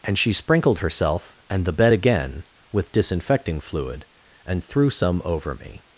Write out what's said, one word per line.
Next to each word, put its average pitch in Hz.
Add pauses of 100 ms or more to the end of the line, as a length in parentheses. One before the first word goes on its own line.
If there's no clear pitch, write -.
And 98
she 110
sprinkled 160
herself, - (120)
and 95
the 90
bed 113
again, 90 (260)
with -
disinfecting 92
fluid, 71 (400)
and 90
threw 143
some 90
over 76
me. - (140)